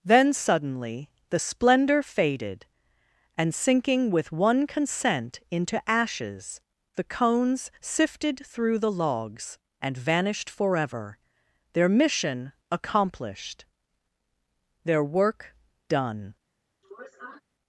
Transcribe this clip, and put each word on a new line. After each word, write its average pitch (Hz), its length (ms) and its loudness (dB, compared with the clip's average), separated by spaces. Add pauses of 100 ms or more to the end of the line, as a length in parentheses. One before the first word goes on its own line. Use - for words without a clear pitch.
Then 262 300 6
suddenly 135 760 -2 (200)
the 170 100 0
splendor 269 640 4
faded, 135 640 -2 (720)
and 165 160 0
sinking 254 580 2
with 160 200 0
one 226 340 2
consent 196 760 -4 (120)
into 175 380 -2
ashes, 120 720 -4 (340)
the 180 80 -4
cones 247 680 0 (100)
sifted - 680 -2
through 226 340 -2
the 220 120 0
logs 120 680 -4 (240)
and 135 140 -4
vanished 170 540 -2
forever, 147 680 -2 (560)
their 175 160 4
mission 160 600 0 (200)
accomplished, - 920 -4 (1160)
their 156 200 2
work 185 500 0 (340)
done. 110 460 -2 (1400)